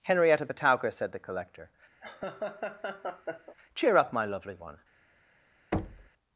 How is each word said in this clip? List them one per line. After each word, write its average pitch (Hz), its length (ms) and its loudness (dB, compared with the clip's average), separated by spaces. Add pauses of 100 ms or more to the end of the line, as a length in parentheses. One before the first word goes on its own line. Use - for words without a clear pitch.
'Henrietta 160 420 4
Petowker!' 127 480 2
said 101 180 -4
the 98 80 -10
collector; 90 520 -10 (2000)
'cheer 226 200 4
up, 143 160 6
my 113 140 -2
lovely 98 300 -8
one. 82 240 -18 (1600)